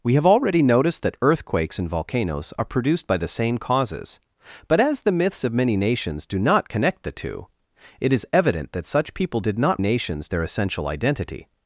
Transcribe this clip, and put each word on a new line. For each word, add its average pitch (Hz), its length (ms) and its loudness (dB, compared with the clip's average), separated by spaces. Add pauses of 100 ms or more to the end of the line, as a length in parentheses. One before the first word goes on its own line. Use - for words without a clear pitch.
We 120 120 4
have 147 100 2
already 190 380 6
noticed 131 400 4
that - 180 -2
earthquakes 120 560 0
and 90 100 -4
volcanoes 82 680 -4
are - 80 -2
produced 139 400 -2
by 95 120 0
the 82 100 -2
same 117 320 -2
causes; 127 600 -4 (480)
but 165 120 4
as 277 220 2
the 208 100 2
myths 180 320 0
of 117 100 -2
many 120 240 2
nations 98 480 -2
do 98 140 -4
not 160 300 0
connect 131 340 -2
the - 80 -8
two, 50 360 -10 (520)
it 131 120 0
is 127 220 0
evident 127 380 2
that 87 160 -6
such - 260 -2
people 170 280 -2
did 104 200 -2
not 147 220 0
nations 98 500 -2
their 85 140 -2
essential 87 440 -2
identity. 80 600 -4 (180)